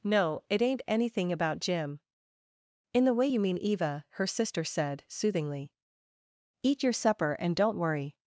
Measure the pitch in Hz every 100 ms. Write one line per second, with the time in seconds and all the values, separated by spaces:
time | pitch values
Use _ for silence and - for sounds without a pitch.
0 | 202 208 170 156 _ 202 240 262 - 220
1 | 233 - 175 170 160 165 - 175 147 147
2 | _ _ _ _ _ _ _ _ _ 247
3 | 262 233 277 247 196 180 202 208 160 143
4 | - - 190 - 226 - 156 - 147 143
5 | _ - 214 190 147 143 143 _ _ _
6 | _ _ _ _ _ _ 262 277 254 233
7 | 226 214 151 - 175 170 214 196 165 151
8 | 143 _